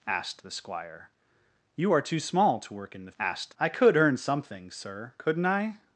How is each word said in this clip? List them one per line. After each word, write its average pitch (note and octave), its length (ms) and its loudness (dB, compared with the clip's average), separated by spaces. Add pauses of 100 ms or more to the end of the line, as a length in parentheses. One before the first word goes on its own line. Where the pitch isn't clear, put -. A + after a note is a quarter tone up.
asked - 380 -6
the F#2+ 80 -16
Squire; E2 580 -12 (640)
"you F#3 160 0
are D3+ 100 6
too D#3+ 180 -2
small F3 400 2
to - 140 -14
work G2+ 220 -12
in F#2+ 100 -14
the F#2 120 -16
asked." - 420 -6
"I D#3+ 100 2
could A3 260 6
earn D3+ 220 6
something, G2+ 540 -4
sir, G2+ 460 -12
couldn't E3 280 0
I?" G3+ 320 -2 (180)